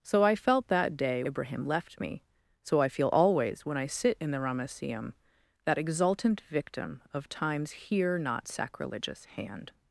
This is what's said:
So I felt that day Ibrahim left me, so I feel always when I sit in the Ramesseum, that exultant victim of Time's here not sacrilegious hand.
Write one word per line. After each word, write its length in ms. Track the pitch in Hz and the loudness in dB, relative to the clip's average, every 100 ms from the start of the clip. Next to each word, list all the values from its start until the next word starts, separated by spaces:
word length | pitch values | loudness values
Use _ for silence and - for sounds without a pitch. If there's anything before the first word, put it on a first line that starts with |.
So 200 | - 208 | 2 4
I 120 | 208 | 6
felt 320 | 214 - 262 - | 4 2 2 4
that 300 | 180 - 147 | 2 2 0
day 260 | 135 123 135 | -2 0 -2
Ibrahim 400 | 139 131 127 135 | -4 -6 -4 -2
left 340 | 160 - - | -2 -4 -10
me, 240 | 87 - _ _ _ _ | -8 -8 _ _ _ _
so 180 | - 151 | 2 4
I 80 | 135 | 4
feel 200 | - 139 | 2 4
always 580 | 156 185 175 110 101 151 | 6 6 4 0 -2 -6
when 120 | 143 | -4
I 100 | 135 | -4
sit 280 | - 247 - | 0 0 0
in 120 | 156 | -4
the 60 | 139 | -2
Ramesseum, 760 | 131 127 123 - 135 110 113 - _ _ _ _ - | -2 -2 -6 -8 -6 -6 -8 -12 _ _ _ _ -2
that 120 | 156 | 0
exultant 640 | 160 160 185 196 226 208 | -2 2 2 4 2 0
victim 600 | _ 147 - - 80 147 _ | _ -2 -2 -8 -8 -10 _
of 180 | 143 143 | -8 -8
Time's 420 | - 156 147 151 | -4 -2 -2 -4
here 460 | - - 202 180 180 | -8 -2 0 2 0
not 300 | 143 117 - | -2 -4 -6
sacrilegious 760 | - - - 135 107 - - - | -6 -6 -6 -8 -6 -8 -10 -12
hand. 460 | - 104 101 - _ _ | -12 -10 -10 -14 _ _